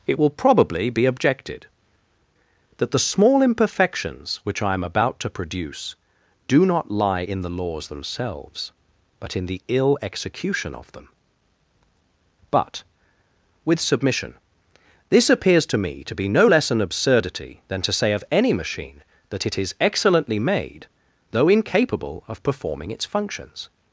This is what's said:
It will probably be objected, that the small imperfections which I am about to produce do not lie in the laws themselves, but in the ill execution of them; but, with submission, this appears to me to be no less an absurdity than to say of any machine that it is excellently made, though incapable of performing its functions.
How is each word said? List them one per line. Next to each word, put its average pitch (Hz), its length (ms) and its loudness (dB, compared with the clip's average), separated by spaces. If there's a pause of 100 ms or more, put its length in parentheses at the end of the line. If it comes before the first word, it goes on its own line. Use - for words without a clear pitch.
It 139 120 0
will 147 140 4
probably 123 600 2
be 113 140 2
objected, 127 640 -2 (1080)
that 123 160 -2
the 131 60 0
small 262 440 4
imperfections 185 1000 0
which 101 180 -4
I 98 100 0
am 92 120 -2
about 107 360 0
to - 100 -4
produce 82 680 -10 (500)
do 180 180 6
not 175 260 0
lie 101 320 2
in 92 220 -4
the 87 80 -6
laws 87 380 -6
themselves, 76 840 -10 (480)
but - 160 -10
in 92 100 -4
the 92 220 -6
ill 135 340 2
execution - 720 -6
of 60 180 -18
them; - 160 -20 (1400)
but, - 340 0 (800)
with 160 160 2
submission, 123 540 -2 (760)
this 233 200 4
appears 180 360 4
to - 120 -2
me 71 260 -4
to - 100 -10
be 98 140 -2
no 147 180 4
less 170 280 4
an 110 100 2
absurdity 90 840 -2
than 92 140 -6
to 98 100 -4
say 107 200 0
of 104 200 -2
any 214 200 2
machine 73 520 -6 (260)
that 101 160 -6
it - 120 -4
is 95 220 -4
excellently 170 600 2
made, 110 480 -4 (440)
though 131 160 4
incapable 196 800 0
of - 160 -10
performing 82 480 -4
its - 140 -8
functions. - 640 -8 (220)